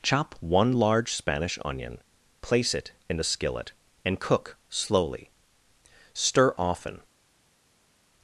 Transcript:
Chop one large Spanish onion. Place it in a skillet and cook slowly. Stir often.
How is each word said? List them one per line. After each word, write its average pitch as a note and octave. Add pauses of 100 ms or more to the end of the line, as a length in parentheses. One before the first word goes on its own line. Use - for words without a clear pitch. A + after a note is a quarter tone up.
Chop -
one F#2+
large A2+
Spanish D#2
onion. B1 (420)
Place B2
it - (180)
in E2+
a D#2+
skillet B1 (340)
and F#2
cook - (120)
slowly. F2 (800)
Stir -
often. - (1200)